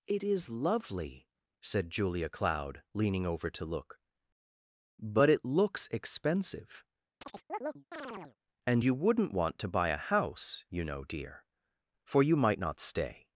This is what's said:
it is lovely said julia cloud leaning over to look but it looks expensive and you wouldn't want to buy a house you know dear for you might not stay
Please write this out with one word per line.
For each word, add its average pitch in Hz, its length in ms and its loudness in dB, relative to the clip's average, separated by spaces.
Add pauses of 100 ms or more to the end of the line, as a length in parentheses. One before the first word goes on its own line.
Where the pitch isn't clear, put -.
it 202 160 0
is 196 260 2
lovely 113 760 -4 (340)
said 92 280 0
julia 87 400 0
cloud 76 540 -2 (100)
leaning 98 320 0
over 85 260 -2
to - 140 -6
look 80 340 -6 (960)
but 110 320 4
it - 160 4
looks 160 460 2
expensive - 920 -2 (1800)
and 120 180 4
you 127 120 4
wouldn't 208 400 2
want 82 260 0
to 98 100 -6
buy 87 200 2
a 73 80 0
house - 720 -2
you 87 160 -4
know 71 200 -6
dear 69 400 -10 (600)
for 139 180 4
you 156 140 4
might 107 240 4
not 85 200 -4
stay - 460 -2 (100)